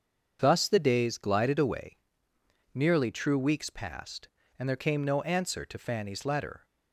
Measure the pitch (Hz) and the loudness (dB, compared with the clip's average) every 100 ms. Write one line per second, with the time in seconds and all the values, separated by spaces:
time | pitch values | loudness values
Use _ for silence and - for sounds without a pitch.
0 | _ _ _ _ 131 170 - 202 143 120 | _ _ _ _ 4 4 4 4 4 4
1 | 120 - 104 98 123 143 135 - - _ | 2 -2 0 2 2 2 0 -2 -10 _
2 | _ _ _ _ _ _ _ 123 156 170 | _ _ _ _ _ _ _ -2 2 2
3 | 117 - 151 143 135 151 - - 92 - | 0 -2 0 2 2 0 -4 -8 -10 -10
4 | - - - _ _ - 131 131 156 147 | -12 -16 -18 _ _ -8 -6 -2 -2 0
5 | 143 139 156 180 180 - 71 - - 113 | 0 -2 0 -2 -2 -6 -8 -10 -6 -6
6 | 104 98 135 147 - - _ _ _ | -6 -6 -4 -4 -6 -12 _ _ _